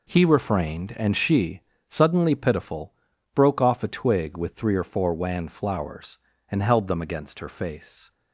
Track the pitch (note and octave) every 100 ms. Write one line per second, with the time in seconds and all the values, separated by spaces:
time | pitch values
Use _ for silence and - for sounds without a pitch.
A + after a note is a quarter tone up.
0 | _ F3+ F3 D3 - G2+ D#2+ D#2+ F#2+ -
1 | G#2+ G2 - D3+ E2+ F2+ _ _ _ -
2 | D#3+ F3 E3+ C#3 C3 G2 - D#2+ D#2 _
3 | _ _ _ - C#3 C#3+ B2+ A#2+ G#2+ -
4 | B2+ G2 D#2 E2 E2+ - A2 F#2+ E2+ G2+
5 | F2+ E2 F2+ F2+ D#2+ - G#2 F2+ D2 D2
6 | - - _ _ _ G2+ G2+ A#2+ F#2+ E2+
7 | E2 E2 - - D#2 - F2 D2+ - -
8 | - _ _